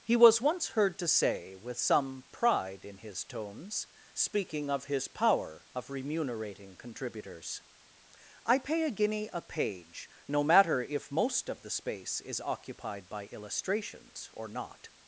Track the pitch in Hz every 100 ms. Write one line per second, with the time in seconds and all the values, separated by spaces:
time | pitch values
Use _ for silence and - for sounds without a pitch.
0 | - 233 233 226 262 359 - 226 202 170
1 | 165 - 131 101 90 95 113 120 - 160
2 | 135 131 - - 233 156 95 98 101 98
3 | 110 92 - 120 104 104 190 - - -
4 | - - - 208 185 151 143 139 - 139
5 | - - 226 135 87 80 - 127 123 139
6 | 135 160 139 113 107 98 98 90 123 113
7 | 127 104 98 85 - - - - - -
8 | - - - - - 262 269 320 320 202
9 | 208 214 208 175 - 160 120 95 82 -
10 | - - - 147 147 175 175 135 123 143
11 | - 143 247 - - 110 104 - 127 101
12 | 92 - - 123 123 123 - 123 113 101
13 | 95 107 104 117 104 - - 208 202 67
14 | 58 - - - 110 117 95 - - -